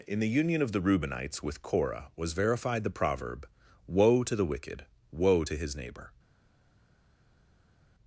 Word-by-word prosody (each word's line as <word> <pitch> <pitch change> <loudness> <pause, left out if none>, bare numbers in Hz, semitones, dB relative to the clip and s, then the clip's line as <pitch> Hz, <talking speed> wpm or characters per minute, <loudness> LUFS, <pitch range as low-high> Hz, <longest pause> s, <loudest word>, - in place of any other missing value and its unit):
In 105 - -3
the 110 - +1
union 155 +7 +2
of 140 - +1
the 105 0 0
Reubenites 75 -8 0
with - - -6
Korah - - -2
was 80 0 -4
verified 115 - 0
the 100 - -1
proverb, 65 -7 -3 0.4
"Woe 110 +7 +6
to 120 0 -2
the 100 -3 +2
wicked, 75 -3 -8 0.3
woe 90 +2 +4
to 75 0 -4
his 75 -2 -5
neighbor." - - -13
95 Hz, 150 wpm, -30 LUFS, 75-115 Hz, 0.4 s, Woe